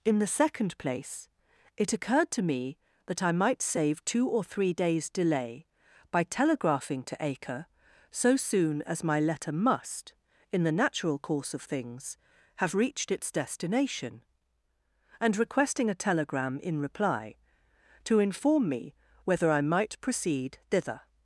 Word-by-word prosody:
In 220 -1 +4
the 210 0 +2
second 230 - +1
place 130 -3 -6 0.5
it 210 +1 +1
occurred 280 +9 +2
to 235 - 0
me 135 -5 -2 0.3
that 185 0 -4
I 175 -2 +3
might 200 +9 +2
save 150 0 +1
two 240 +3 +2
or 230 -3 +1
three 185 +1 0
days' 165 -3 0
delay 150 -5 -1 0.4
by 175 -1 +3
telegraphing 165 - +1
to - - -9
Acre 140 0 -6 0.4
so 250 +1 +4
soon 165 - +1
as 165 +1 -5
my 150 -2 +2
letter 155 0 -1
must, 210 - 0 0.4
in 190 -4 +2
the 165 - +3
natural 155 -1 +1
course 145 -3 -3
of - - -7
things, 125 -2 -7 0.4
have 185 -3 0
reached 220 +7 0
its - - -2
destination, 175 - -2 1.0
and 225 -3 +3
requesting 260 +1 +2
a 205 - -1
telegram 150 -8 -1
in 160 -2 -3
reply 140 - -2 0.7
to 220 -2 +4
inform 255 +8 +3
me 130 +1 -5 0.3
whether 175 -3 +3
I 150 -1 +4
might 175 +9 0
proceed 150 - -2
thither. - - 0
170 Hz, 145 wpm, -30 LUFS, 145-215 Hz, 1.0 s, In